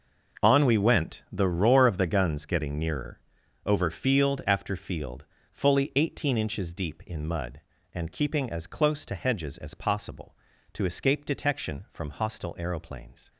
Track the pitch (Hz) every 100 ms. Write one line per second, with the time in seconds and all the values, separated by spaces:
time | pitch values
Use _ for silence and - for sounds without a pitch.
0 | _ _ _ - 107 135 139 110 104 110
1 | 82 - _ 92 95 85 107 135 127 92
2 | 90 101 90 76 - 82 71 73 80 73
3 | 58 - _ _ _ _ - 101 87 -
4 | 135 135 139 139 - 101 - 92 - 85
5 | 67 62 - _ _ - 147 139 139 143
6 | 160 - 143 117 107 - 85 87 87 -
7 | - 80 78 82 60 69 _ _ _ 87
8 | 82 - 147 151 131 85 - - 151 151
9 | - 95 131 107 76 - 80 - - 104
10 | - - - _ _ _ _ - 92 -
11 | 131 147 - 135 143 139 - 71 - -
12 | 76 - 107 - 87 - 85 82 - 64
13 | 55 - -